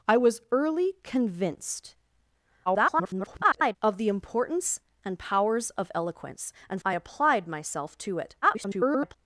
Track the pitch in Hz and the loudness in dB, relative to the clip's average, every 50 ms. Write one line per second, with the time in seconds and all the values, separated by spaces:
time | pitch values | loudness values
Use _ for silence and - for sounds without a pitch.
0 | _ - 220 247 247 233 226 - _ _ 247 262 294 311 311 339 359 381 381 _ | _ 4 4 6 6 4 4 2 _ _ 0 2 2 2 2 0 0 -2 -2 _
1 | - - - 262 247 208 175 170 190 170 - - - - - - - - _ _ | -14 -4 0 0 0 0 0 -2 -2 -2 -4 -6 -8 -8 -8 -8 -10 -18 _ _
2 | _ _ _ _ _ _ _ _ _ _ _ _ _ 185 190 202 226 277 - 320 | _ _ _ _ _ _ _ _ _ _ _ _ _ 0 2 4 4 4 4 2
3 | 285 - 185 185 196 - - - 330 277 269 - - 247 202 _ - 220 202 185 | 0 0 -4 -6 -6 -8 -8 0 0 0 2 2 0 -2 0 _ 0 0 0 2
4 | 226 214 202 196 - - - 233 - - 320 359 359 - - - _ _ _ _ | 0 0 0 -2 -4 -4 -2 -2 -2 0 -2 -4 -2 -4 -6 -6 _ _ _ _
5 | _ 196 185 - - - 196 196 202 220 220 240 233 - - - 190 - - 170 | _ -8 -8 -8 -4 0 2 2 2 2 0 -2 -4 -6 -6 -6 -6 -4 -4 -4
6 | 170 175 165 - - 135 - - - - _ - - _ 190 190 - 190 185 175 | -4 -4 -6 -8 -12 -14 -12 -12 -14 -14 _ -18 -10 _ -8 -4 -2 -2 -2 -2
7 | _ - - - 285 302 269 208 175 165 160 151 156 - - 156 143 156 - _ | _ -10 -4 2 2 4 4 2 0 -4 -10 -8 -8 -8 -6 -6 -8 -8 -10 _
8 | - 208 185 165 - - - _ - - - 226 - 196 196 190 233 269 294 262 | -8 -4 -4 -4 -6 -6 -8 _ 2 2 2 2 -6 -4 -2 0 2 2 2 0
9 | 285 - - _ _ | -2 -4 -8 _ _